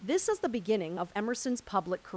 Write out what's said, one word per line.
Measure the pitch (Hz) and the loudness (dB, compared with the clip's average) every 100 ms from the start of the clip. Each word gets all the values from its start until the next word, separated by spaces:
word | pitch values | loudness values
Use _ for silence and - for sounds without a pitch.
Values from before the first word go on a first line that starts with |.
This | 190 349 - | 2 2 4
is | 427 | 2
the | 330 | 0
beginning | 226 175 220 160 185 | -2 0 0 0 -4
of | 175 202 | -4 -2
Emerson's | 220 247 262 247 | -2 -2 -2 -2
public | - 202 175 180 | 0 0 0 -4
career. | - | -4